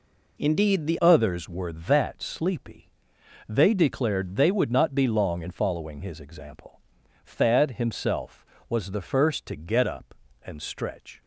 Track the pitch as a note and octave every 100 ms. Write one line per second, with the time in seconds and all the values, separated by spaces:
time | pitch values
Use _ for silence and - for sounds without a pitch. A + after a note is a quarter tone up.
0 | _ _ _ _ D3 D#3 G#3 F#3+ D3+ E3
1 | F3 D#3 G#2+ F2 - F2 F2+ D#2+ E2+ C#3+
2 | F#2 - - - E3+ F3+ - - _ _
3 | _ _ _ - - A2 F3+ G3+ D3+ -
4 | A#2 G2 F#2 G#2 D#3+ G3+ C3 B2 D3+ C#3
5 | C3 A2 G2 F2 E2+ - G2+ E2+ D#2 D2
6 | G2 D2 C#2+ D#2 D2 - - _ _ _
7 | _ _ _ - A#2 B2 D3 A#2 A#2 -
8 | A#2 E2 B1+ - _ - _ A#2 F#2+ G2+
9 | - C3+ D#3 - - D2+ D#2+ A2+ A2 C2+
10 | - - - _ - D2+ - - G#2 -
11 | - -